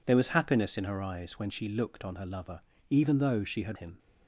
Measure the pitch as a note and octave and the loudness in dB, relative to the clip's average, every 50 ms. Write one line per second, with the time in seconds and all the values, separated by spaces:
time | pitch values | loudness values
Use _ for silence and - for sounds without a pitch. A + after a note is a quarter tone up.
0 | _ - B2 B2 B2+ - - E3 - - C3 A#2 G#2 - - A2 G2 G2 G2+ F#2+ | _ 6 6 6 6 4 2 0 4 4 2 2 2 0 -2 -4 -4 -4 -4 -4
1 | G2 F#2+ F#2 F2 F2 E2+ - - G#2 G2+ - - A2 G#2 G2+ A2 A#2 - - - | -4 -6 -6 -8 -8 -10 -8 -6 -6 -6 -6 -6 -6 -4 -2 -2 -4 -4 -6 -10
2 | - F#2+ F#2 F#2 G2 F2+ F#2+ F#2+ F2+ - F2 D#2+ _ _ _ _ _ _ C#3 C#3+ | -10 -10 -8 -8 -8 -8 -8 -8 -8 -10 -14 -14 _ _ _ _ _ _ 2 4
3 | D3+ D3 D3 C#3 C#3+ C#3 B2 G#2+ G2+ - - A2 F#2+ G2+ G#2 - F2 E2+ F2 - | 4 4 4 4 4 2 2 0 -2 -2 -4 -4 -4 -4 -8 -8 -10 -14 -14 -18
4 | _ _ _ _ _ | _ _ _ _ _